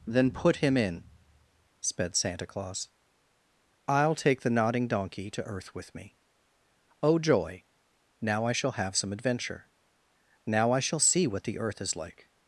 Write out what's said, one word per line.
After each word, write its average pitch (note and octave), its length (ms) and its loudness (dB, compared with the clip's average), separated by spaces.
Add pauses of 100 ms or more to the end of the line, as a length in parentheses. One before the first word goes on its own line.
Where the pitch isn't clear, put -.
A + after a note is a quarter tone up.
"Then B2 260 2
put - 260 2
him C3+ 200 2
in," F#2 320 -2 (680)
sped - 360 -4
Santa F#2 300 -2
Claus. F#2+ 440 -10 (960)
"I'll D3 280 2
take C3+ 260 2
the C3 80 0
Nodding A#2 380 2
Donkey G2+ 440 -4
to - 120 -8
Earth G2 340 -10
with - 180 -12
me." F#2 240 -16 (840)
"Oh, D#3+ 180 4
joy! G2 460 2 (560)
Now A2 240 0
I A#2+ 80 0
shall - 200 -2
have F#2+ 220 -4
some G2+ 180 -2
adventure! A#2+ 580 -4 (760)
Now A2 260 4
I C3 80 4
shall D3+ 200 -2
see F3 280 4
what G2 160 -2
the - 160 -4
Earth G#2+ 220 -4
is F#2+ 140 -4
like!" E2+ 340 -12 (180)